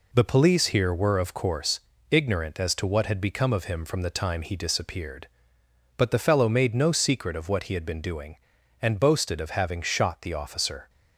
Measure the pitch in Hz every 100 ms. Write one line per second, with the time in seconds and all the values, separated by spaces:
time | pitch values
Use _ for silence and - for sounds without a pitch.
0 | _ 123 117 135 165 180 - 107 92 87
1 | 104 98 90 - 98 78 - - _ _
2 | _ 156 139 90 80 - 90 - 95 104
3 | 107 101 98 - 131 104 - 85 82 95
4 | 87 - 95 85 80 90 85 - - 98
5 | 76 65 - _ _ _ _ _ _ -
6 | 123 120 - 147 113 117 127 117 156 165
7 | - 131 - 80 82 98 - 92 82 80
8 | 85 80 73 80 _ _ _ _ 113 104
9 | 139 156 - 80 80 - 90 85 - -
10 | 98 - - 78 73 - - 69 - _
11 | _